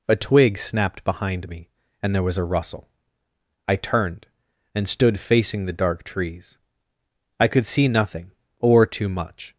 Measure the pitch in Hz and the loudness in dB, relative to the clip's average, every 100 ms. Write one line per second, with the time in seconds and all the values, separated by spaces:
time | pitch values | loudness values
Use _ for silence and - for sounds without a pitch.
0 | - 110 - 139 127 101 - 110 98 - | 0 -2 4 4 4 0 -6 -2 -2 -2
1 | - 92 95 92 85 85 80 _ _ _ | -6 -4 -4 -6 -8 -14 -16 _ _ _
2 | 104 98 90 90 87 87 - - _ _ | -2 -2 -2 -2 -2 -2 -4 -16 _ _
3 | _ _ _ _ _ _ - 98 - 117 | _ _ _ _ _ _ -4 -4 0 -2
4 | 95 82 _ _ _ _ _ 104 101 - | -2 -6 _ _ _ _ _ -6 -6 2
5 | 120 98 - 117 104 104 92 82 92 85 | 2 2 2 2 2 -6 -8 -2 -2 -2
6 | - 98 87 87 - _ _ _ _ _ | -8 -6 -6 -8 -20 _ _ _ _ _
7 | _ _ _ _ 113 135 113 - 139 113 | _ _ _ _ 2 2 0 0 2 2
8 | 107 - 90 _ _ _ 123 117 110 - | -2 -6 -14 _ _ _ 4 6 4 0
9 | 101 92 82 - - | -4 -4 -8 -12 -20